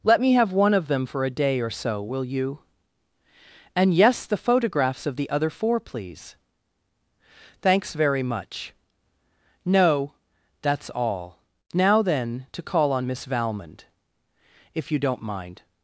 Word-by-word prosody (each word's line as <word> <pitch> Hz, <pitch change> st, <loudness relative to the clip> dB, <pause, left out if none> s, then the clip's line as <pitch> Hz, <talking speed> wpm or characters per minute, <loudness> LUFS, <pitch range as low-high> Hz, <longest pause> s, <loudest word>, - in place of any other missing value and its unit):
Let 230 Hz, +3 st, +6 dB
me 260 Hz, 0 st, +5 dB
have 235 Hz, -5 st, +5 dB
one 200 Hz, +2 st, +4 dB
of 190 Hz, -6 st, +2 dB
them 135 Hz, -3 st, 0 dB
for 135 Hz, +1 st, -4 dB
a 135 Hz, -, 0 dB
day 135 Hz, -1 st, 0 dB
or 115 Hz, -1 st, -2 dB
so, 110 Hz, -3 st, -4 dB
will 130 Hz, +5 st, -4 dB
you? 135 Hz, +2 st, -4 dB, 1.2 s
and 185 Hz, 0 st, +4 dB
yes 220 Hz, +8 st, +6 dB
the 210 Hz, -, -1 dB
photographs 175 Hz, -, +1 dB
of 140 Hz, -4 st, -3 dB
the 145 Hz, -1 st, -4 dB
other 155 Hz, +2 st, 0 dB
four, 230 Hz, +5 st, -1 dB
please. 95 Hz, -, -12 dB, 1.3 s
Thanks 190 Hz, -1 st, +2 dB
very 140 Hz, -4 st, +1 dB
much. 120 Hz, -7 st, -6 dB, 0.9 s
No, 165 Hz, -7 st, +3 dB, 0.5 s
that's 145 Hz, -2 st, -1 dB
all. 95 Hz, -8 st, -4 dB, 0.3 s
Now 200 Hz, +5 st, +5 dB
then, 130 Hz, -, -2 dB
to 175 Hz, -, -9 dB
call 155 Hz, -4 st, +1 dB
on 130 Hz, -1 st, -1 dB
Miss 130 Hz, +1 st, -5 dB
Valmond, 115 Hz, -9 st, -5 dB, 0.9 s
if 160 Hz, -2 st, -6 dB
you 150 Hz, -, +1 dB
don't 130 Hz, -5 st, -1 dB
mind. 95 Hz, -5 st, -9 dB
140 Hz, 150 wpm, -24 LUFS, 125-185 Hz, 1.3 s, Let